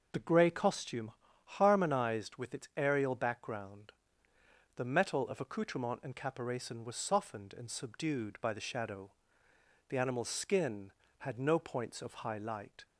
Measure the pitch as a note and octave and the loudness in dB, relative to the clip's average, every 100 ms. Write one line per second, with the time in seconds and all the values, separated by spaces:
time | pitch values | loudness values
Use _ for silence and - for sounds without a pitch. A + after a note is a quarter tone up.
0 | _ C#3 - E3+ E3+ E3+ G3+ - - A#2+ | _ -6 4 8 8 6 2 2 -6 -6
1 | A2 - _ _ - - G3+ G3+ E3+ C3+ | -6 -12 _ _ -18 6 8 8 6 4
2 | A#2 A2+ G2 - A#2+ - - - C#3+ C#3+ | 2 0 -4 -10 -8 -8 -8 0 2 4
3 | C3+ B2+ A#2+ A#2+ - G#2+ G2 G2+ G#2+ _ | 2 0 -2 -2 -6 -8 -8 -16 -20 _
4 | _ _ _ _ _ _ _ - B2 D3 | _ _ _ _ _ _ _ -8 2 2
5 | F#3+ D3 A2+ A2 C3 - G#3+ C#3+ A#2+ B2 | 4 2 0 -4 -6 -6 -4 -2 -4 -4
6 | C#3 - C#3 - B2 B2 - A#2 A#2 - | -8 -6 -6 -4 -4 -4 -6 -10 -8 -8
7 | - G3 - G#2 G2 - A#2 - B2 - | 2 2 2 -14 -12 -12 -10 -8 -10 -6
8 | D#3+ C#3 G#2+ - A2+ G#2 - B2+ A2 G2 | -2 -2 -4 -2 -2 -2 -6 -4 -4 -6
9 | G2 _ _ _ _ _ _ _ _ C3+ | -12 _ _ _ _ _ _ _ _ -2
10 | B2+ B2 A2 - - G3 D3 G#2 G2 _ | 0 0 -2 -6 2 2 2 -2 -12 _
11 | _ _ C#3 A#2 C#3 E3 - C3+ A2+ - | _ _ -8 -2 2 2 2 -4 -4 -8
12 | - - A#2 G#2+ G#2+ G#2+ G#2 - - | -12 -8 -6 -4 -4 -6 -10 -18 -20